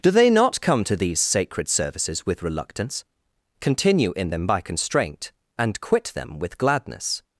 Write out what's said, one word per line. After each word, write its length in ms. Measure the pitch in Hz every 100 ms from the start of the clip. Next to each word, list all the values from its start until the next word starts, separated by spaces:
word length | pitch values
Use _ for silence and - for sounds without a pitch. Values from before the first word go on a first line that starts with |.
Do 80 | 180
they 220 | 208 240
not 300 | 220 254 -
come 220 | - 135
to 100 | 101
these 240 | 95 92 80
sacred 500 | - 101 90 - 76
services 560 | - 73 82 - 80
with 160 | - 87
reluctance, 600 | 85 78 67 - 117 - - _ _ _ _ _
continue 540 | 143 135 196 190 101
in 160 | - 87
them 180 | 82 92
by 140 | 98
constraint, 720 | - 85 - 151 90 71 - _ _ -
and 220 | 117 -
quit 320 | - 233 -
them 240 | - 120 78
with 200 | 87 -
gladness? 640 | 131 143 - 57 - - _